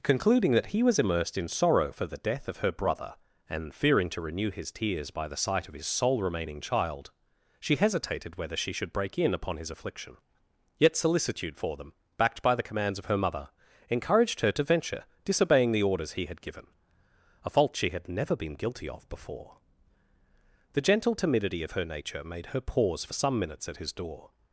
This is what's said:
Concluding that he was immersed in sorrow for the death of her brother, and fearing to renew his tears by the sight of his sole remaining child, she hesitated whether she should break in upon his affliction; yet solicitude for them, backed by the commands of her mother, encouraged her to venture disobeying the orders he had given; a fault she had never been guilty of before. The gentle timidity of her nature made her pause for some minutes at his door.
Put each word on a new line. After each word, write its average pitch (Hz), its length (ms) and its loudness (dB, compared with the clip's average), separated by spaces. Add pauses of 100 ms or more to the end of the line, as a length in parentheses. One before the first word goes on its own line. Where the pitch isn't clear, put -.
Concluding 190 500 4
that 110 140 4
he 214 140 0
was 247 180 4
immersed 87 380 2
in 87 100 -2
sorrow 92 440 2
for - 160 -4
the 78 100 -8
death 117 300 -4
of 90 100 -8
her 95 140 0
brother, 85 440 -2 (340)
and 80 240 -6
fearing 117 360 4
to 87 120 -6
renew 87 280 -2
his 85 220 -8
tears 80 400 -4
by 78 160 -4
the 73 100 -8
sight 95 300 -2
of 76 80 -16
his 80 100 -10
sole 123 380 0
remaining 82 360 -2
child, 80 520 -4 (480)
she - 160 0
hesitated 156 600 -2
whether 82 200 -6
she - 160 -6
should - 200 -6
break 98 260 -2
in 139 160 2
upon 85 220 -6
his 78 120 -8
affliction; - 480 -10 (600)
yet 156 160 6
solicitude 160 600 0
for 78 220 -4
them, 73 160 -14 (240)
backed - 240 2
by 123 140 6
the 120 80 -4
commands 101 340 -2
of 101 80 -10
her 104 120 2
mother, 80 320 0 (400)
encouraged 190 520 4
her 107 100 4
to 147 120 -2
venture - 400 0 (200)
disobeying 143 480 4
the 107 120 4
orders 92 300 0
he 92 120 -4
had 82 160 -12
given; - 240 -12 (800)
a - 40 -4
fault - 260 4
she 92 160 0
had 87 180 -8
never 127 260 -2
been 78 200 -8
guilty 101 340 -6
of - 180 -12
before. - 500 -12 (1160)
The 139 80 0
gentle 220 320 4
timidity 101 480 2
of 78 120 -6
her 92 120 0
nature 76 380 -8
made 85 240 -10
her 131 140 -4
pause 95 440 0
for - 80 -12
some 135 260 0
minutes 80 300 -4
at 80 120 -10
his 80 120 -8
door. 76 400 -10 (220)